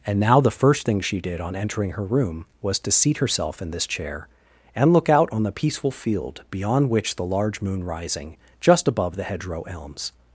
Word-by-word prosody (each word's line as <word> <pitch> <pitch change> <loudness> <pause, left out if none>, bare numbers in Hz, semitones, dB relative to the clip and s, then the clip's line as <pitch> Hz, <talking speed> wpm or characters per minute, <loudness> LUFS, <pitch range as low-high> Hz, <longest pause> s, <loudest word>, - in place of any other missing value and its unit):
And 100 -1 -1
now 120 +7 +7
the 120 -5 +3
first 135 +6 +3
thing 105 -4 0
she 95 +1 -2
did 85 -1 -6
on 90 +2 -7
entering 105 0 -3
her 105 +2 -6
room 95 - -1 0.2
was 100 -1 -1
to - - -6
seat 150 +7 +6
herself 135 -6 -1
in 85 -4 -8
this 85 0 -1
chair - - -7 0.5
and 140 +9 +5
look 165 -2 +4
out 155 +2 +6
on 110 0 -1
the 100 - -2
peaceful 140 +4 -2
field 110 -7 -5
beyond 120 +8 +1
which 110 -2 0
the 90 - -5
large 100 +3 -2
moon 95 -2 -4
rising, 80 -2 -6 0.2
just 175 0 +5
above 90 0 0
the 100 - -5
hedgerow 85 -4 -7
elms. 75 -6 -9
100 Hz, 210 wpm, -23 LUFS, 90-125 Hz, 0.5 s, now